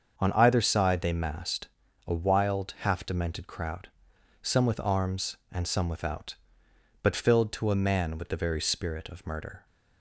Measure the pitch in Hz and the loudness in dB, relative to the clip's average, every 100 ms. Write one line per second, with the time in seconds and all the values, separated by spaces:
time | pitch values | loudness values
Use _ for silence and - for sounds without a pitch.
0 | _ _ 95 101 120 120 - 107 92 90 | _ _ 0 6 6 6 2 2 2 2
1 | 87 85 80 - - - - _ _ _ | 0 0 -2 -4 -8 -10 -12 _ _ _
2 | - 85 92 98 101 98 92 - 101 90 | -6 -2 4 4 4 -2 -6 -4 -2 -2
3 | - 90 85 82 - - 82 82 - _ | -2 -2 -2 -4 -12 -8 -6 -6 -14 _
4 | _ _ _ _ - 131 123 107 101 95 | _ _ _ _ -2 2 2 0 0 0
5 | 92 92 - - _ 90 87 - 87 80 | 0 -4 -6 -10 _ -6 -2 0 -2 -2
6 | 78 78 - - _ _ _ _ _ _ | -4 -6 -10 -18 _ _ _ _ _ _
7 | 101 - - 117 110 - 107 98 98 98 | 0 2 4 4 4 -2 0 2 2 2
8 | 82 80 - 85 85 78 - - 85 80 | 0 -4 -6 -4 -2 -2 -2 -4 -4 -6
9 | - 85 - 78 76 - _ _ _ _ | -10 -12 -8 -8 -8 -16 _ _ _ _